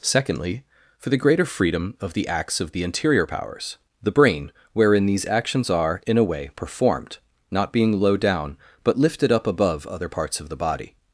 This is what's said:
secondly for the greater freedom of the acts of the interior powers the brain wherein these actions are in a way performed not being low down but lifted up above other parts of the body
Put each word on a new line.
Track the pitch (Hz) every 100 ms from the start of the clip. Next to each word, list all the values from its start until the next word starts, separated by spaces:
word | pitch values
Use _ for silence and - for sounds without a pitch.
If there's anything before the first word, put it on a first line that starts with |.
secondly | - - 135 80 85 117 _ _ _ _
for | -
the | 131
greater | 143 165
freedom | 170 - 90 82 90 -
of | 95
the | 104 85
acts | 85 - -
of | 85
the | 90
interior | 87 - 156 127
powers | 80 - - - - - _ _
the | 104
brain | 135 139 78 71 _ _
wherein | 107 107 104 101
these | 98 -
actions | 110 - 135 120
are | 87 80 85 -
in | 117
a |
way | 104 76 71 -
performed | - - 123 69 - - _ _ _
not | 95 101
being | 120 110 104
low | 101 98
down | 101 87 73 76 - _
but | - 123
lifted | 156 - 131
up | 117 -
above | 90 98 78 -
other | 90 87
parts | - 78 -
of | 78
the | 76
body | 80 71 - _ _